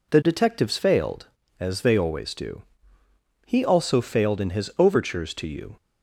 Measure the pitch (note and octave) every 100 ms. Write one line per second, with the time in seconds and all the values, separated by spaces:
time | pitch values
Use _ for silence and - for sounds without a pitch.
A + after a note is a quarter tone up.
0 | _ D3+ E3+ D#3+ A#3 - A#2 - F#3+ C3+
1 | C2 G1+ - _ _ _ F#2 F#2+ B2 A2
2 | E2 D#2 A1 - A#1 G1+ - _ _ _
3 | _ _ _ _ _ B3 B3+ F3 - B2+
4 | - A#2 G#2 G2+ F#2+ G2+ G2+ - F#3+ F#3
5 | - F2+ D#2+ - D#2+ C#2+ G#1+ - _ _